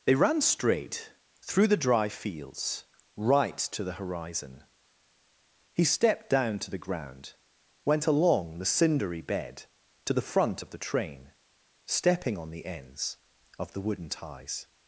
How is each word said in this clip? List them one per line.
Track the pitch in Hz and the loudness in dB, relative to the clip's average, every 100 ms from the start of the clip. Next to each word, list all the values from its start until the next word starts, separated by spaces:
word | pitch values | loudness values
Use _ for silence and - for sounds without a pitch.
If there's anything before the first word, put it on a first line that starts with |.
They | - | 4
ran | 135 202 320 | 6 6 4
straight, | - - 120 87 71 - - _ _ _ | 2 2 2 2 -2 -10 -10 _ _ _
through | - - 208 | -2 4 4
the | 196 | 4
dry | 135 117 107 | 4 4 2
fields, | - 107 80 67 69 - - - _ _ | -2 -6 -6 -10 -6 -6 -6 -12 _ _
right | - 110 143 107 - | -2 4 4 2 -2
to | - - | -6 -4
the | 92 87 | -6 -4
horizon. | 92 87 82 85 67 67 - _ _ _ _ _ _ _ _ _ _ | -6 -6 -6 -8 -10 -16 -20 _ _ _ _ _ _ _ _ _ _
He | - | 0
stepped | 170 - 233 180 - | 2 4 2 2 2
down | 135 120 104 | 2 2 -2
to | - | -4
the | 92 | -8
ground, | 92 87 71 65 - _ _ _ _ _ | -4 -4 -6 -14 -20 _ _ _ _ _
went | - 151 151 | 0 2 4
along | 147 175 120 82 82 | 4 4 2 0 -6
the | 92 | -2
cindery | - 165 147 95 85 | 2 4 4 0 -4
bed | 76 98 65 64 - _ _ _ | -2 -4 -4 -14 -20 _ _ _
to | - | -2
the | 127 - | -2 2
front | 196 143 92 | 2 2 0
of | - | -8
the | - | -10
train, | - 131 90 69 65 _ _ _ _ _ | -2 -2 -2 -10 -20 _ _ _ _ _
stepping | - - 175 180 139 95 | -6 2 2 2 -2 -4
on | 80 | -6
the | 82 | -8
ends | 90 82 65 67 - - _ _ _ - | -8 -10 -12 -10 -10 -10 _ _ _ -8
of | 90 | -6
the | 98 | -4
wooden | 101 92 82 | -4 -4 -6
ties. | - 80 67 67 - - _ | -10 -10 -12 -10 -10 -12 _